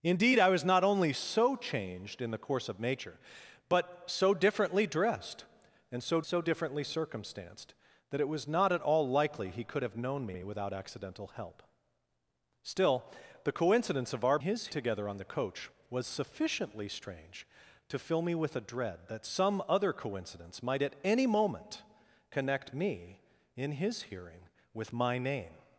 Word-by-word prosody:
Indeed, 215 Hz, +9 st, +7 dB
I 185 Hz, -, +9 dB
was 180 Hz, -1 st, +3 dB
not 185 Hz, 0 st, +6 dB
only 190 Hz, -6 st, +5 dB
so 235 Hz, -, +3 dB
changed 100 Hz, -, -6 dB
in 120 Hz, -2 st, -3 dB
the 110 Hz, -, -4 dB
course 135 Hz, -4 st, -3 dB
of 95 Hz, -, -7 dB
nature, 125 Hz, +3 st, -3 dB, 0.5 s
but 180 Hz, 0 st, +2 dB
so 185 Hz, +2 st, +4 dB
differently 205 Hz, +1 st, +4 dB
dressed 200 Hz, +7 st, -1 dB, 0.5 s
and 120 Hz, 0 st, -6 dB
so 165 Hz, +4 st, +2 dB
so 175 Hz, +1 st, 0 dB
differently 160 Hz, -3 st, -1 dB
circumstanced, 150 Hz, -8 st, -7 dB, 0.4 s
that 140 Hz, -, -2 dB
it -, -, +1 dB
was 155 Hz, -2 st, -4 dB
not 180 Hz, +5 st, +4 dB
at 175 Hz, -, +1 dB
all 150 Hz, -2 st, +3 dB
likely 145 Hz, -6 st, +1 dB
he 120 Hz, +5 st, -7 dB
could 145 Hz, +3 st, -4 dB
have 120 Hz, -3 st, -4 dB
known 130 Hz, +3 st, -3 dB
me 95 Hz, -4 st, -8 dB
me 90 Hz, 0 st, -9 dB
without 100 Hz, 0 st, -6 dB
accidental 95 Hz, 0 st, -10 dB
help. -, -, -13 dB, 1.0 s
Still, -, -, +2 dB, 0.4 s
the -, -, +1 dB
coincidence 170 Hz, -, +2 dB
of -, -, -4 dB
our 140 Hz, +4 st, +6 dB
his 210 Hz, -, -2 dB
together 115 Hz, -8 st, -2 dB
on 100 Hz, -, -6 dB
the 95 Hz, -, -10 dB
coach, -, -, -5 dB, 0.2 s
was 125 Hz, 0 st, -4 dB
sufficiently 110 Hz, -, -3 dB
strange 100 Hz, -5 st, -11 dB, 0.4 s
to -, -, -4 dB
fill 165 Hz, 0 st, -1 dB
me 175 Hz, 0 st, 0 dB
with 160 Hz, -3 st, -1 dB
a 125 Hz, -, -2 dB
dread 115 Hz, -5 st, -6 dB
that 110 Hz, -1 st, -9 dB
some 195 Hz, -, +2 dB
other 195 Hz, +1 st, +3 dB
coincidence 95 Hz, -3 st, -10 dB
might 130 Hz, +3 st, 0 dB
at 140 Hz, -, 0 dB
any 225 Hz, +7 st, +4 dB
moment 210 Hz, -1 st, 0 dB, 0.5 s
connect 135 Hz, -1 st, -2 dB
me, 100 Hz, -, -4 dB, 0.4 s
in 140 Hz, +4 st, -4 dB
his 210 Hz, -, -2 dB
hearing, 90 Hz, -3 st, -14 dB, 0.3 s
with 110 Hz, +1 st, -8 dB
my 120 Hz, +1 st, +1 dB
name. 125 Hz, -, -4 dB
140 Hz, 170 wpm, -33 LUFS, 110-185 Hz, 1.0 s, I